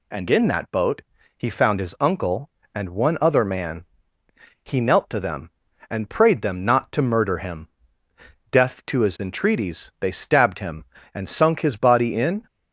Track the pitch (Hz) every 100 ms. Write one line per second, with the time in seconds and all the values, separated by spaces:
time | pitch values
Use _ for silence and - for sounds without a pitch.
0 | _ 101 90 175 220 85 - 95 90 147
1 | _ _ _ _ 120 - 120 101 90 -
2 | 147 185 92 98 143 _ _ 104 95 92
3 | 135 165 160 143 101 92 85 85 - _
4 | _ _ _ _ - _ - 135 117 180
5 | - 110 90 73 80 _ _ _ - 110
6 | 107 - 226 139 98 92 98 131 - -
7 | 131 113 98 85 92 82 80 _ _ _
8 | _ _ - _ _ 127 127 - - 131
9 | 104 - 95 - 214 202 95 80 - _
10 | 95 - - 143 120 92 92 80 - -
11 | _ 101 95 - 160 160 151 107 127 120
12 | 120 101 143 208 - _ _